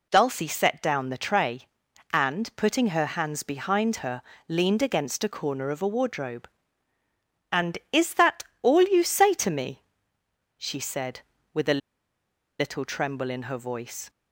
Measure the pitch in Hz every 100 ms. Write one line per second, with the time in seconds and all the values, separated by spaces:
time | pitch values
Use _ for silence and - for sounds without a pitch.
0 | _ 190 247 - 156 - 180 - 160 143
1 | 131 127 - 202 139 123 - _ _ _
2 | _ 160 135 160 226 - 214 - 233 165
3 | 147 - 156 151 - 139 - 202 220 220
4 | 131 123 - - - 165 180 214 277 165
5 | 139 - 214 - 151 135 135 147 196 226
6 | 254 - 131 120 - _ _ _ _ _
7 | _ _ _ _ _ 180 175 165 _ 302
8 | 330 - 339 - - _ 233 320 370 370
9 | 339 - 403 359 190 143 127 131 _ _
10 | _ _ _ _ _ _ - 139 - 143
11 | 127 - _ _ _ 156 151 143 _ _
12 | _ _ _ _ _ - 143 - 135 -
13 | 143 135 131 127 123 127 123 120 117 -
14 | - _ _